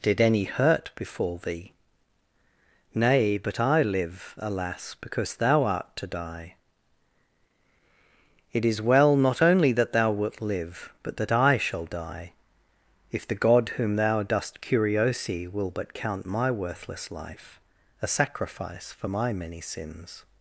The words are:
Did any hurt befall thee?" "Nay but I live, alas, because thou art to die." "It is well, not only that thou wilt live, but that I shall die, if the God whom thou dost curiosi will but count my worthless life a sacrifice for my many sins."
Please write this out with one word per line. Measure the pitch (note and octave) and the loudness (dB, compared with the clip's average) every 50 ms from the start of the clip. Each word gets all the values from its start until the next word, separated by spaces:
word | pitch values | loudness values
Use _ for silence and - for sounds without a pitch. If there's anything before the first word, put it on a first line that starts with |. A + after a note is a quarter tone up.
Did | - G#2+ G2+ G2 | 2 2 4 6
any | A#2 A2+ A2+ G#2 G2 | 6 6 6 4 2
hurt | - - - C3 D#3 D#3+ - - - _ | 0 0 2 4 4 4 2 -2 -12 _
befall | - G#2+ - - - A2 F2 F2 | -12 -12 -10 -4 -4 -4 -4 -4
thee?" | F2+ - F2 F2 E2+ F2+ - _ _ _ _ _ _ _ _ _ _ _ _ _ _ _ _ _ _ _ _ _ _ _ _ - | -4 -6 -6 -6 -6 -10 -16 _ _ _ _ _ _ _ _ _ _ _ _ _ _ _ _ _ _ _ _ _ _ _ _ -2
"Nay | A2+ A2+ B2 C3+ C3+ A2+ G#2 G#2 | 2 2 4 4 4 4 2 0
but | G2+ - G#2+ - - | 0 -2 -6 -2 0
I | A#2 C3 D3+ D#3+ C#3 | 2 2 4 2 2
live, | G#2+ G2 F#2+ F2 E2 F2 G2 - - - - | 2 0 0 -2 -4 -8 -14 -18 -18 -12 -8
alas, | G#2 G#2+ G2+ F#2 F2+ F2+ F2 - - - - _ | -6 -4 -2 -2 -4 -4 -6 -10 -12 -16 -14 _
because | - - - B2+ G#2 - - | -12 -6 -4 -4 -4 -4 -4
thou | - A#2 B2 C#3+ D#3 C3 | 0 2 4 4 4 4
art | G#2+ F#2 F2 - _ _ | 2 0 -2 -4 _ _
to | - - | -10 -8
die." | F2 F2+ F2 E2+ E2 E2 E2 E2+ F2 - _ _ _ _ _ _ _ _ _ _ _ _ _ _ _ _ _ _ _ _ _ _ _ _ _ _ _ _ _ _ _ _ _ _ _ _ _ _ _ | -8 -8 -8 -8 -8 -10 -10 -12 -14 -16 _ _ _ _ _ _ _ _ _ _ _ _ _ _ _ _ _ _ _ _ _ _ _ _ _ _ _ _ _ _ _ _ _ _ _ _ _ _ _
"It | - A#2 A2 | -2 2 2
is | A#2 A2 G#2+ | 2 0 2
well, | G#2+ A#2 B2+ C3+ D3 D3 C#3+ | 2 4 6 8 8 8 6
not | C#3 C3 C3 B2+ - | 6 4 4 4 4
only | E3 E3+ F3+ F#3+ E3 C3+ A#2 | 4 6 6 6 4 4 4
that | A#2 A#2 - | 2 0 2
thou | - A2+ A2+ A2 | 2 2 2 2
wilt | G#2 G2+ G#2 G#2+ - - | 2 0 -2 -2 -2 -4
live, | A2 G#2+ G2+ F2+ E2 E2+ F2 - - - - _ | -4 -2 -2 -2 -4 -6 -10 -14 -16 -18 -20 _
but | - - - - | -10 -8 -4 -4
that | A2 - | -2 2
I | A#2 A#2 C3 C#3+ C#3 A2+ | 2 4 4 4 4 2
shall | - - - F2 E2+ | 0 -4 -4 -6 -6
die, | - - E2+ E2 E2 E2 E2+ F2 F2 _ _ _ _ _ _ _ _ _ _ _ _ _ _ _ _ | -6 -6 -8 -8 -8 -10 -10 -12 -14 _ _ _ _ _ _ _ _ _ _ _ _ _ _ _ _
if | - A2+ - - | -8 -8 -4 -4
the | A2 | -4
God | G2 - A#2 A#2+ B2 A#2 - - | 2 4 6 6 6 4 2 -4
whom | - A#2+ G#2 G#2 | -2 0 0 2
thou | G#2 G#2+ A2 A2 G#2+ | 2 2 2 2 0
dost | G#2 G2+ A2+ G2+ - - - - | 0 0 -2 -2 -2 -6 -14 -16
curiosi | - - C3 A2+ G#2+ G#2 G#2 G#2 A2+ B2+ B2 - - - F#2+ E2+ F2+ | -4 0 0 2 2 2 2 2 2 0 0 -2 -6 -6 -6 -6 -6
will | F2 G2 G#2 G2+ F#2 | -6 -4 -4 -4 -4
but | F2 F#2+ - - | -4 -8 -10 -8
count | - - - A2 G2 F#2+ - | -10 -8 -6 -4 -4 -4 -6
my | F#2 G2 A2+ B2 C3 | -4 -2 0 0 0
worthless | B2 G#2 F#2 F2 F2 - - - F2 - - - | 0 -2 -4 -6 -6 -10 -10 -12 -12 -12 -12 -12
life | F2 D#2+ E2 E2 E2+ - - - - _ _ _ _ _ _ _ _ _ | -10 -10 -10 -12 -14 -16 -18 -20 -20 _ _ _ _ _ _ _ _ _
a | - - | -6 -4
sacrifice | - - C#3+ - - - - - - - F2+ E2+ F2+ G2 - - - | 0 -2 -2 -2 -2 -8 -8 -8 -6 -10 -10 -10 -10 -14 -16 -18 -14
for | _ - | _ -6
my | F#2+ F#2+ G#2 A#2+ B2 G#2+ | -4 -2 -2 -2 -2 -2
many | F#2 E2+ E2 E2 E2+ | -4 -6 -8 -10 -12
sins." | - - - F#2 D#2+ D#2 D#2 E2 F2 - - - - _ _ _ | -12 -12 -10 -10 -10 -12 -12 -14 -16 -16 -18 -20 -20 _ _ _